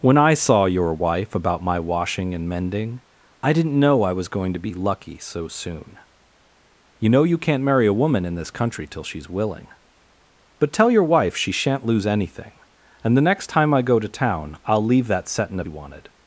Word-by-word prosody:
When 130 +2 +6
I 150 +2 +7
saw 110 -10 +4
your 90 -3 0
wife 85 +5 -2
about 90 -1 -2
my 90 -1 -1
washing 85 +2 -3
and 85 0 -6
mending 100 +7 -5 0.4
I 150 +3 +3
didn't 160 -3 +1
know 140 -2 +5
I 95 -3 0
was 90 -1 -6
going 95 -2 -3
to 90 - -6
be 85 - -7
lucky 95 +2 -5
so 85 -1 -8
soon. 80 -1 -10 1.0
You 110 - +1
know 135 +5 +6
you 170 +1 +2
can't 150 -4 -1
marry 135 -4 +4
a 105 +3 +2
woman 135 - +1
in 85 - -6
this 85 -2 -7
country 115 -10 -5
till - - -12
she's - - -10
willing. 100 0 -5 0.9
But 150 -1 0
tell 220 +2 +5
your 220 -4 +5
wife 165 -1 +2
she - - 0
shan't 135 -3 -1
lose 110 -3 0
anything, 105 -3 -3 0.5
and 115 +2 +3
the 140 +5 +5
next 195 +2 +1
time 150 -2 +3
I 130 - +3
go 120 -2 +3
to 105 -1 -6
town 85 - -3
I'll 110 0 +2
leave 125 +3 +3
that 95 -6 -3
settin' 95 - -3
of 85 - -6
wanted. 75 -4 -15
105 Hz, 205 wpm, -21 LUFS, 90-135 Hz, 1.0 s, I